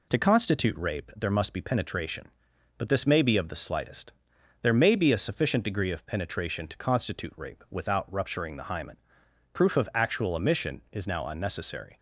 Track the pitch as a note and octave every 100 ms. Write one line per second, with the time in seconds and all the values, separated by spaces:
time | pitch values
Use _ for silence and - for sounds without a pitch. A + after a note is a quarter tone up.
0 | _ A#2+ G3 A3+ - D#3 A2+ D#2 E2+ D2+
1 | - - G2+ G2+ G2+ F#2 - B2 F2 F2+
2 | D#2+ - - _ _ _ _ _ A2 C3
3 | - D3+ C3 G#2 E2 - - D#2+ A#1+ -
4 | - _ _ _ _ _ A#2+ A#2 F3 A3
5 | D#3+ A2+ - - D3+ B2 G#2+ G2+ F#2+ E2+
6 | - G#2+ F2 - E2+ - F2 - - B2+
7 | - - E2+ - C#2 - - F#2+ F#2 G2
8 | - F#2+ F#2+ - E2 C#2+ C2 F2 D2+ -
9 | _ _ _ _ _ - F#3 - A2 A2+
10 | A2+ - G2+ E2 G#2+ E3 E2 C2+ _ G#2+
11 | F#2 E2+ C#2 D#2 G2+ - - C2+ G1+ _